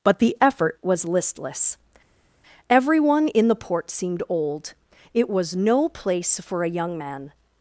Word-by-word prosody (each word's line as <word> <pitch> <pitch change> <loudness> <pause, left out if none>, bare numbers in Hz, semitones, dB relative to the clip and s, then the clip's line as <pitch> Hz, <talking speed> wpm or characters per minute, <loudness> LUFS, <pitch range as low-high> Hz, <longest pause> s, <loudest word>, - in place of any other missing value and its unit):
But 200 -1 +4
the 230 - +3
effort 180 -13 +3
was 180 -2 0
listless. 175 +1 -2 0.9
Everyone 300 +3 +5
in 225 0 +3
the 225 - +4
port 175 -4 -5
seemed 180 -1 -5
old. 150 -3 -4 0.4
It 235 +1 +2
was 185 -3 -2
no 235 - +3
place 185 - -2
for 175 -1 -4
a 165 - -1
young 170 0 -5
man. 140 -2 -10
185 Hz, 150 wpm, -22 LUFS, 170-230 Hz, 0.9 s, Everyone